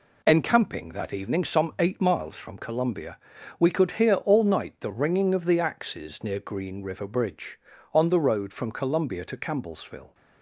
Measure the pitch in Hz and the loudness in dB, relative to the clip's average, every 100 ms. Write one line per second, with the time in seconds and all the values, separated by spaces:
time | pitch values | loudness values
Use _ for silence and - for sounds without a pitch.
0 | _ _ - 156 - 240 214 78 82 98 | _ _ 4 4 6 4 4 -4 -8 -8
1 | 95 98 98 160 - 160 160 - 180 - | -6 -6 -2 -2 2 2 0 0 -2 2
2 | 180 143 78 - - 95 - 117 127 95 | 0 0 -4 -12 -14 -12 -6 -2 -2 -4
3 | 78 - _ - - - 170 - 185 - | -10 -14 _ -20 -20 2 2 4 2 4
4 | 226 196 - 214 208 180 85 _ 110 104 | 4 4 4 4 6 2 -2 _ -8 -2
5 | 151 185 190 185 170 170 165 - - - | 0 2 2 0 2 2 0 -4 -12 -10
6 | 78 - 107 98 - 101 95 95 95 92 | -12 -8 -4 -4 -4 -6 -6 -8 -8 -8
7 | 101 120 110 - - - _ - _ 160 | -4 -2 -2 -4 -18 -18 _ -20 _ 2
8 | 165 175 143 107 101 - 117 - 131 156 | 4 2 2 0 -2 -6 -6 -4 -2 -2
9 | 151 87 - 127 - 147 87 78 - 67 | -2 -6 -8 -8 -6 -6 -6 -12 -14 -16
10 | 67 _ _ _ | -16 _ _ _